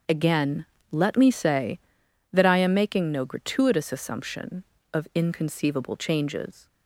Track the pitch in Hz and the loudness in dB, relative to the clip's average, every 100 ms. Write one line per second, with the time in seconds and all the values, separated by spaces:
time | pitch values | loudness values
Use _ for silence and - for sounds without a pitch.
0 | - 156 165 160 143 151 160 _ _ 156 | -2 0 2 2 0 -4 -8 _ _ 0
1 | 196 240 262 - 160 139 117 - _ _ | 2 6 4 4 0 0 -2 -8 _ _
2 | _ _ _ 185 185 180 185 190 208 196 | _ _ _ 4 6 6 4 2 0 0
3 | 165 147 131 - - - 262 180 - 139 | -2 -2 -4 -8 -6 0 2 2 -2 -8
4 | - - - - - 185 - _ _ 160 | -8 -8 -8 -10 -10 -12 -14 _ _ -6
5 | 151 165 170 - 156 - 147 143 127 104 | -4 -2 -2 -2 -6 -2 -2 -2 -6 -8
6 | - 156 147 95 - - _ _ | -2 -2 -2 -4 -8 -14 _ _